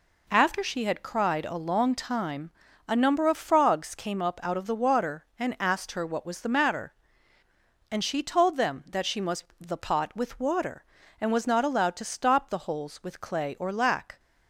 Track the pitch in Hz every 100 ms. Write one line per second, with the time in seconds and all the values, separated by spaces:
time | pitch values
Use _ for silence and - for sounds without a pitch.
0 | _ _ _ 202 311 - 381 254 208 185
1 | - 226 196 156 - 170 160 190 254 254
2 | - 240 175 143 165 _ - _ - 226
3 | 269 285 311 320 - 311 277 156 - -
4 | 214 196 180 - 175 180 190 226 247 262
5 | 165 151 _ _ 247 - 190 190 - -
6 | 165 160 170 175 233 262 294 160 110 _
7 | _ _ _ _ _ _ _ _ _ 214
8 | - 277 285 349 359 277 190 135 - 190
9 | 185 214 185 175 - _ 175 170 - 156
10 | 156 208 240 - 262 349 185 - _ _
11 | - _ 220 233 233 226 285 247 180 -
12 | 220 - 254 269 - 185 - 151 147 -
13 | 180 - - 170 143 - 185 202 254 180
14 | - - _ _